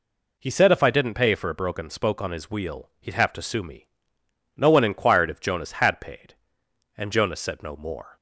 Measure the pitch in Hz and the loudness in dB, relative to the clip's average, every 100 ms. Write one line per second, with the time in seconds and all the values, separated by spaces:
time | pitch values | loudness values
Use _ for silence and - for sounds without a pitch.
0 | _ _ _ _ 135 - 190 175 131 139 | _ _ _ _ -8 4 4 6 4 2
1 | 123 104 123 98 87 80 92 87 78 - | -2 0 0 2 -2 -4 -4 -6 -12 -4
2 | 110 101 98 85 - 107 90 69 - _ | -2 -2 -4 -6 -6 -6 -6 -10 -16 _
3 | - 101 104 - - 117 85 58 _ _ | -10 0 0 0 -6 -6 -6 -16 _ _
4 | _ _ _ _ _ - 143 156 110 95 | _ _ _ _ _ 0 4 6 4 2
5 | 120 95 82 78 - 90 73 - 113 - | 4 4 2 -2 -4 -4 -6 0 0 0
6 | - - _ _ _ _ _ _ _ - | -14 -16 _ _ _ _ _ _ _ -12
7 | 104 110 101 80 - 80 80 73 78 67 | -4 -2 -2 -4 -8 -10 -12 -10 -10 -10
8 | - _ | -14 _